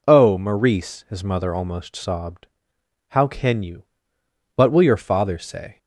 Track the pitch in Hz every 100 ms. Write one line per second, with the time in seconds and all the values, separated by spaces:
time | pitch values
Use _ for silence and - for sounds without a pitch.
0 | - 151 117 95 101 104 123 98 - -
1 | _ 92 98 92 92 87 90 87 - -
2 | - 87 87 87 _ _ _ _ _ _
3 | _ 135 139 - 131 117 90 85 _ _
4 | _ _ _ _ _ - 131 156 170 107
5 | - 95 101 85 - - - _